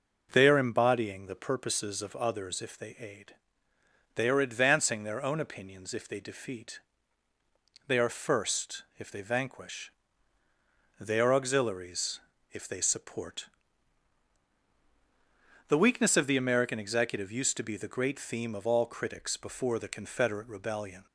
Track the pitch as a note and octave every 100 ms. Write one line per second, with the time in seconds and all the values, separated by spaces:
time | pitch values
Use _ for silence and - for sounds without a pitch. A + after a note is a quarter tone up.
0 | _ _ _ B2+ C#3 C#3+ B2+ A2+ A#2+ A#2+
1 | G#2+ F#2+ F#2+ F#2 - C3 A#2 - G#2 G2
2 | G2+ - A#2 G#2 F#2 F2+ A2+ - G#2+ G2+
3 | A2+ G2+ G2+ - _ _ _ _ _ _
4 | _ - A#2 C#3 C3 A2+ C3 D3+ - A2
5 | G#2+ A2 C#3 D#3 D3 - F#2+ F#2+ F#2+ A2
6 | - G#2 G2 - - A#2+ - - _ _
7 | _ _ _ _ _ _ _ - - B2+
8 | A#2+ - - B2+ F#2 - - - - _
9 | G#2 G#2 G2 A#2+ C3 - F#2 - - _
10 | _ _ _ _ _ _ _ _ _ _
11 | G2+ A2 A#2+ C3+ C3 C#3 A#2 F#2 F2+ F2
12 | - - _ _ _ E2+ - F#2+ - -
13 | - - F2 - - _ _ _ _ _
14 | _ _ _ _ _ _ _ _ _ _
15 | _ _ _ _ _ - _ D3+ A3+ B3
16 | A3 F3+ C#3 C3+ B2+ B2 A#2+ A#2 G2+ A#2
17 | A#2 G#2+ G2 A#2 C3+ - A2+ G#2 G#2 -
18 | C3 C3+ - A#2 A#2 G#2 A2 A#2+ A#2 -
19 | A2+ - - - G#2 - B2+ A2+ G2+ -
20 | G2+ - A#2+ G#2 A#2+ G2+ A2+ G#2+ G#2 F#2
21 | G2